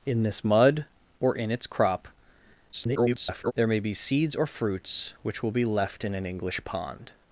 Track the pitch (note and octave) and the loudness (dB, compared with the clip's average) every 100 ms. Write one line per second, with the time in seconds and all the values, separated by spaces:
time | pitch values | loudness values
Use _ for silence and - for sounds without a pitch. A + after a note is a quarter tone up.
0 | - A#2 A2 - G#2+ G#2+ C3 D3+ D3 _ | 0 0 2 0 4 8 8 6 -8 _
1 | _ _ C3 - A2 A#2+ - - G2+ F#2 | _ _ -2 0 -2 -4 -4 2 2 2
2 | - _ _ _ - - _ - A#2 C3+ | -8 _ _ _ -20 -20 _ -8 -2 2
3 | A#2+ A#2+ - - A#2+ - A2+ A2 G#2 G2 | 2 2 -4 -4 -4 0 2 2 0 -2
4 | - C#3 D#3+ C3 D3+ - A2+ F#2+ - - | 0 2 0 0 -4 -2 -2 -2 -6 -8
5 | - - - - A2+ A#2+ A#2 G#2 G2 - | -8 -8 -8 -4 -2 0 0 0 -2 -4
6 | G#2+ F#2+ F#2 F2+ F2+ - - F#2 D#2 - | -4 -4 -4 -4 -4 -6 -6 -6 -6 -10
7 | A#2 - _ | -18 -20 _